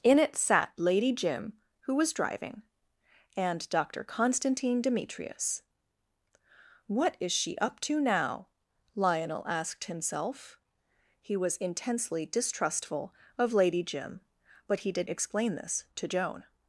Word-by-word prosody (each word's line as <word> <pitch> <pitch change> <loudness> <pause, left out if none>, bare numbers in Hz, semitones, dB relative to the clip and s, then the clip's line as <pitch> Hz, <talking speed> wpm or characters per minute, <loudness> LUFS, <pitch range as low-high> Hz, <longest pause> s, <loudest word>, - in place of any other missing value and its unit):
In 260 +4 +10
it 300 -1 +5
sat 210 - +5
Lady 190 +9 +4
Jim, 240 -3 -2 0.3
who 265 - -2
was 320 +3 +3
driving, 235 -9 -4 0.7
and 180 -3 -1
Doctor 160 -3 0
Constantine 250 +1 +2
Demetrius. 240 -3 -1 1.3
"What 270 +12 +2
is 180 - -2
she - - +2
up 210 +4 -1
to 300 0 +1
now?" 265 - +1 0.5
Lionel 165 -5 +1
asked 165 +2 -2
himself. 175 +10 -4 0.6
He 205 - -2
was 180 -2 +1
intensely 185 -1 -2
distrustful 235 +9 -1 0.2
of 245 -1 +2
Lady 175 -3 +5
Jim, 190 +3 -7 0.4
but 200 -2 0
he 195 0 -2
did 175 -1 -2
explain 210 +7 -1
this - - -3
to - - -4
Joan. - - -2
210 Hz, 125 wpm, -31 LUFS, 180-250 Hz, 1.3 s, In